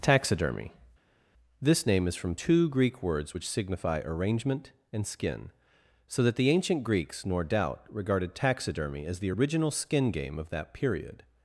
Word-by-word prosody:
Taxidermy. 135 -3 +3 0.9
This 165 +4 +5
name 95 -5 +4
is 90 - -1
from 90 -1 -4
two 170 - +4
Greek 130 -3 +2
words 75 -1 -2
which 90 -1 -5
signify 95 -8 -2
"arrangement" 115 - -2 0.2
and 105 -2 -3
"skin," - - -5 0.6
so 130 - +1
that 120 -1 +3
the 130 +1 +5
ancient 175 -2 +3
Greeks, 100 - -1
nor 90 -3 -1
doubt, 80 - -1
regarded 95 -4 -2
taxidermy 80 - -1
as 90 +1 -6
the 95 -2 -2
original 145 - +2
skin 130 -7 +2
game 75 -1 -6
of 80 +1 -8
that - - -6
period. - - -3
105 Hz, 155 wpm, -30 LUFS, 90-135 Hz, 0.9 s, This